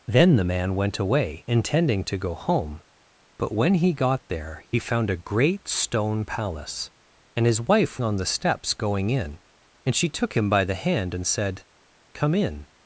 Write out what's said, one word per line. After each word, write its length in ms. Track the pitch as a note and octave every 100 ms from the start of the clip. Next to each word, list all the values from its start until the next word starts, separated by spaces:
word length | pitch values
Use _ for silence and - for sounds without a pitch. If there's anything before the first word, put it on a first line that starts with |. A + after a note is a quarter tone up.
| -
Then 280 | A2+ F3+
the 80 | B2+
man 320 | F2+ F2+ F#2
went 240 | F#2+ G2+ -
away, 440 | F#2+ C#3 F#2 D2 -
intending 560 | A#2 G#2 D#3 E3 G2
to 120 | F#2 F#2+
go 160 | F#2
home, 480 | E2 - E3+ D#2 D2+ _ _ _ _ _ -
but 160 | -
when 220 | G#2+ D3
he 180 | F#3 F3+
got 340 | D3 B2+ C3 _
there, 380 | E2 D#2 D#2+ -
he 80 | A#2+
found 300 | - A#2 G#2+
a 60 |
great 520 | F2 - G#2 D3 G3 -
stone 580 | - - A2+ G#2+ G#2+
palace, 680 | G#2+ - G#2 D#2 C2+ - - _ _ _ _
and 100 | -
his 160 | A#2 A2+
wife 400 | A#2+ A3 D#3 -
on 160 | A#2 G2+
the 80 |
steps 480 | F#2 - F3 - -
going 360 | - G#2+ G2+ G2
in, 300 | C3+ D2+ D2+ _ _ _ _
and 100 | -
she 140 | A#2 -
took 260 | - A#3
him 140 | B2 G#2
by 140 | G2+
the 120 | F#2+
hand 380 | F2+ F3 D#3 F#2
and 120 | F2+
said, 380 | F#2 - G2+ F#2+ - _ _ _ _
"Come 220 | - D3
in." 320 | F3+ D3 D2 C#2+ _